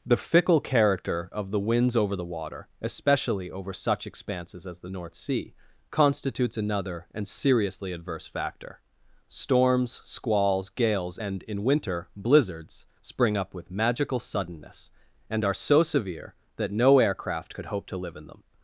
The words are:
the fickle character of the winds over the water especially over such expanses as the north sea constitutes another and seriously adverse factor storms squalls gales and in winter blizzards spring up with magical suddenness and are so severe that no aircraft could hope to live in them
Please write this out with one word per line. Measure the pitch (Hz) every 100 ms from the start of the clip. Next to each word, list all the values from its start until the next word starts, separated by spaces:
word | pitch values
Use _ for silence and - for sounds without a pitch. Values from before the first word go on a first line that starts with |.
the | 123 120
fickle | - 170 175 160
character | - 127 107 95 - 85 85
of | 107 95
the | 101
winds | 101 117 123
over | 113 101
the | 98
water | 87 82 78 73 - _
especially | 117 - - 139 - 101 87
over | 92 95
such | 92 - 104 101
expanses | - - 92 87 92
as | 90 85
the | 92
north | 95 85
sea | - - 127 - - - _ _
constitutes | - 147 139 139 - 120 -
another | 104 104 92 85 -
and | 107 101
seriously | - 143 123 98 - 95
adverse | 87 87 80 -
factor | 87 78 - - - _ _ _ - _
storms | - - 127 127 127 123 -
squalls | - - 110 104 101 95 95
gales | - 113 104 90
and | 90 104 98
in | - 101
winter | 110 147 - 87 87
blizzards | 104 104 147 101 82 82 - - _
spring | - - 117 104
up | 92
with | 92 -
magical | 95 113 123 147 123
suddenness | - 107 87 82 - - - _ _ _ _
and | 110
are | 104
so | 95 - 147
severe | 165 143 95 80 - _ _ -
that | 101
no | 104 127 139
aircraft | 107 95 - 82 -
could | - 87
hope | 101 -
to | 92
live | 87 78
in | 78
them | 76 _ _